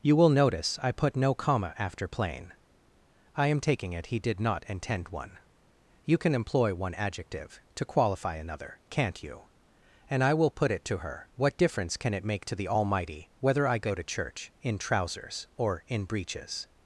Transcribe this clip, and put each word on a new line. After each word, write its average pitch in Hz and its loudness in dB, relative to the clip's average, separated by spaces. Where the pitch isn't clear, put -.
(You 147 6
will 165 8
notice 135 4
I 127 0
put - 0
no 135 4
comma 113 0
after 95 -4
'plain.' 87 -4
I 143 2
am 147 2
taking 120 0
it 85 -6
he 117 -2
did 110 -2
not 110 0
intend 92 -4
one. 76 -10
You 160 4
can 165 0
employ 117 2
one 90 -4
adjective 90 -8
to - -2
qualify 95 0
another, 78 -10
can't 110 -2
you?) 69 -12
'And 131 2
I 135 4
will 156 4
put 139 2
it 95 -2
to 98 -2
her, - -10
What 139 2
difference 104 0
can 110 -2
it 95 -6
make 107 -2
to - -6
the 98 -4
Almighty 92 0
whether 135 2
I 123 2
go 107 -2
to 92 -4
church - -8
in 110 -2
trousers - -2
or 101 -2
in 107 -4
breeches? - -6